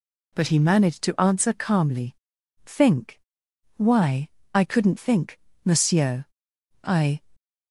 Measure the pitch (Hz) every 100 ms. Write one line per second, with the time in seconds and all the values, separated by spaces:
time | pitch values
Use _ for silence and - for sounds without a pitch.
0 | _ _ _ - 156 156 156 208 190 -
1 | - - 185 190 233 226 - 202 151 127
2 | 123 _ _ _ _ _ - - 277 131
3 | - - _ _ _ _ _ - 220 240
4 | 156 131 151 _ _ 196 190 240 202 160
5 | - 214 147 - _ _ 185 165 - 170
6 | 135 127 - _ _ _ _ _ - 175
7 | 147 147 _ - _ _ _